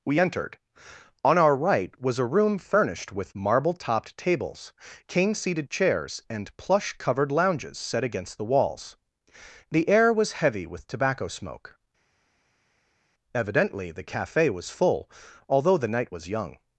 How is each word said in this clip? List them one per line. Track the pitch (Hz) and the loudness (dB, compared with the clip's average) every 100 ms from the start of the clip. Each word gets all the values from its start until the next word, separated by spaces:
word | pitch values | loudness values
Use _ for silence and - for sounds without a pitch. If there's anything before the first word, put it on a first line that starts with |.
We | - 147 | 0 2
entered. | 180 113 - - _ _ - - - _ 131 | 2 0 -8 -12 _ _ -20 -20 -20 _ 2
On | 175 | 6
our | 156 135 | 6 4
right | 170 139 92 _ | 2 0 -2 _
was | 127 120 | -2 0
a | 120 | 0
room | 175 214 202 | 2 2 0
furnished | - 196 147 87 - | 0 2 2 -2 -8
with | 98 92 101 | -8 -8 -2
marble | 101 123 156 | 2 4 2
topped | 175 - 110 - - | -4 -2 -2 -2 -6
tables, | 180 165 92 - - _ - - - | -2 0 -2 -8 -20 _ -20 -20 -4
cane | 180 196 208 | 0 0 0
seated | 190 165 139 | -2 -4 -6
chairs | - 190 92 67 - _ | 0 2 2 -4 -12 _
and | 110 98 - | -8 -8 -12
plush | - 202 - | 0 0 0
covered | - - 127 143 | -4 -2 0 0
lounges | 143 190 156 76 - | 2 0 -2 -8 -12
set | - 120 127 | -4 -4 -2
against | 101 90 - | -4 -8 -10
the | 107 | 0
walls. | 135 92 64 - - _ _ _ - - - _ | 2 2 -4 -16 -20 _ _ _ -20 -20 -20 _
The | 160 - | 0 4
air | 208 233 | 4 6
was | 220 208 - | 4 0 0
heavy | 151 107 85 | 0 0 -8
with | 85 - | -12 -12
tobacco | 107 135 127 92 | -2 -2 0 -6
smoke; | - 90 58 - _ _ _ _ _ _ _ _ _ _ _ _ _ _ _ _ | -8 -12 -12 -18 _ _ _ _ _ _ _ _ _ _ _ _ _ _ _ _
evidently | 123 104 120 202 98 90 | -4 0 0 0 -4 -10
the | 80 | -10
café | - 120 95 156 160 | -8 -6 -2 2 2
was | 90 - | 0 -10
full, | - 180 92 - - - - - | 0 2 2 -4 -20 -20 -20 0
although | 135 151 185 | 2 4 2
the | 117 | 2
night | 113 - | -2 -4
was | 87 82 | -8 -6
young. | 107 87 64 _ | -6 -6 -12 _